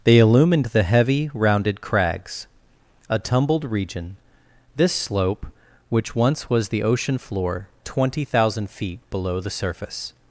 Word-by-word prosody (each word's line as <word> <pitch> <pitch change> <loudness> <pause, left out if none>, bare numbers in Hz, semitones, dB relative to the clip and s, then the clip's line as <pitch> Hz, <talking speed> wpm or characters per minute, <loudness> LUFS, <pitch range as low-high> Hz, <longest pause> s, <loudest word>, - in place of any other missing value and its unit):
They 115 0 +8
illumined 130 +5 +6
the 110 - +5
heavy 120 - +3
rounded 105 -3 +1
crags. - - -2 0.6
A 110 - 0
tumbled 140 +9 +1
region, 95 -7 -6 0.6
this 175 +3 +3
slope 100 - -2 0.4
which 115 -1 -1
once 125 +6 +1
was 115 -5 +1
the 110 -2 -2
ocean 125 +4 0
floor 90 -3 -5 0.2
twenty 130 +2 -2
thousand 110 -5 0
feet 95 -3 -8
below 95 -2 -3
the 95 - -7
surface. - - -6
110 Hz, 135 wpm, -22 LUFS, 100-130 Hz, 0.6 s, They